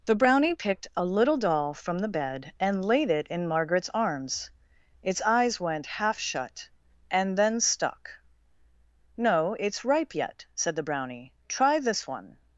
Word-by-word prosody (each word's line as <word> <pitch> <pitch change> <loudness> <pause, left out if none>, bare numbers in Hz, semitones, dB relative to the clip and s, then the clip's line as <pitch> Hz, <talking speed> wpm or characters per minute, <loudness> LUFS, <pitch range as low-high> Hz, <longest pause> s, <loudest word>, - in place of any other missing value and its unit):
The 225 - +5
Brownie 270 +8 +5
picked 195 - -3
a 175 - +1
little 230 +12 +3
doll 150 - 0
from 175 +2 -5
the 215 - -1
bed 140 -5 -5
and 195 0 0
laid 255 +7 +3
it 150 -1 0
in 175 0 -4
Margaret's 165 +3 0
arms. 150 - -2 0.5
Its 190 -1 -1
eyes 235 0 +3
went 160 -4 -3
half 215 0 -1
shut, - - -5 0.4
and 190 +1 +1
then 215 +3 +3
stuck. 230 - +1 1.1
"No, 220 -5 +2
it's 205 +2 -3
ripe 290 +6 +1
yet," - - -5
said 170 -1 -1
the 160 - -2
Brownie. 130 -4 -6 0.2
"Try 285 +4 +3
this 225 -6 -1
one." - - -11
190 Hz, 155 wpm, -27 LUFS, 160-230 Hz, 1.1 s, The